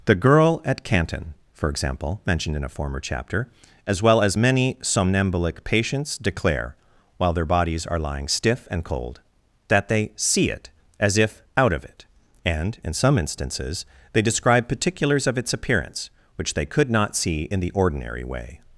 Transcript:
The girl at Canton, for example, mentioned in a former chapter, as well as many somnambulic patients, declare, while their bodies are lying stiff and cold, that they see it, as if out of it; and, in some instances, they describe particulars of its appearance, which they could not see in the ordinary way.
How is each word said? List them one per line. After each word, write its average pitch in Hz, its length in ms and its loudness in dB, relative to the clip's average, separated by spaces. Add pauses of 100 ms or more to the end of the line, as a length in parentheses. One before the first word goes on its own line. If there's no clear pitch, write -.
The 107 100 6
girl 156 500 6
at 135 180 -2
Canton, 80 520 -2 (180)
for - 160 -2
example, 71 560 -4
mentioned 80 300 0
in 73 80 -4
a 65 60 -6
former 69 320 -6
chapter, 90 480 -6 (360)
as 98 160 -2
well 113 200 6
as 101 180 2
many 127 460 2
somnambulic 92 800 0
patients, 131 540 -2
declare, 71 580 -2 (400)
while 90 160 0
their 82 140 -2
bodies 82 400 0
are 85 120 -4
lying 71 300 -6
stiff - 420 0
and 82 140 -4
cold, 62 380 -8 (460)
that 101 200 2
they 107 260 -2
see - 360 0
it, - 180 -12 (320)
as 101 160 2
if 107 240 2 (160)
out 127 160 4
of 69 120 -4
it; - 220 -20 (380)
and, 85 380 -2
in - 100 -6
some 131 280 2
instances, - 680 -6 (280)
they 110 80 4
describe 117 460 2
particulars 143 600 0
of 123 100 -2
its 123 140 -4
appearance, - 580 -4 (240)
which - 200 -6
they 76 120 -2
could 139 240 0
not 107 240 0
see 80 280 -2
in 92 180 -2
the 87 100 -2
ordinary 65 540 -2
way. 62 380 -10 (160)